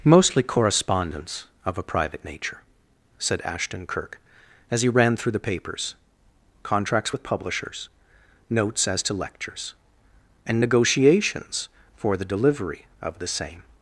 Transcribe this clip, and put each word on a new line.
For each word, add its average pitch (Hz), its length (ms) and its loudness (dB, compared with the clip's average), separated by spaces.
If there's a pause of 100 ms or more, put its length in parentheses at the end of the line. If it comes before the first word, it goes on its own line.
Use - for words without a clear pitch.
"Mostly 160 380 8
correspondence 92 1040 -2 (180)
of 92 140 -4
a 92 60 -6
private - 420 -4
nature," - 360 -10 (580)
said - 220 -2
Ashton 87 440 -8
Kirk, - 340 -8 (520)
as 117 100 0
he 123 80 2
ran 117 260 4
through 117 180 -4
the 107 180 -4
papers. - 420 -8 (720)
"Contracts 104 500 -2
with - 100 -8
publishers, - 680 -6 (600)
notes 110 380 0
as 95 140 -2
to - 120 -4
lectures, - 600 -10 (720)
and 113 160 0
negotiations 127 1080 4 (280)
for 101 200 0
the 92 100 -6
delivery 101 600 0 (160)
of 80 160 -6
the - 100 -8
same." 82 360 -8 (180)